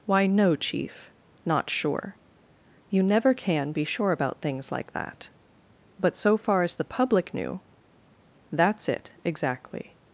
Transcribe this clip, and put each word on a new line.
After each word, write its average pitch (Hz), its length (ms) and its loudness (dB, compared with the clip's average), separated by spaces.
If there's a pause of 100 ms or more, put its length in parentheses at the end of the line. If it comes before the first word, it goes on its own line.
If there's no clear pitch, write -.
"Why, 196 200 2
no, 196 300 4
chief; - 560 -8 (340)
not 160 240 0
sure. - 480 -4 (720)
You 190 140 2
never 202 320 4
can 151 360 0
be 151 140 -2
sure 196 280 -2
about 143 280 -2
things 135 320 -4
like - 220 -8
that; - 360 -10 (720)
but 185 160 0
so 214 220 2
far 196 240 2
as 175 140 0
the - 100 -4
public 247 480 0
knew" 180 260 -6 (920)
"That's 175 360 0
it, - 280 -6 (100)
exactly. - 720 -6 (160)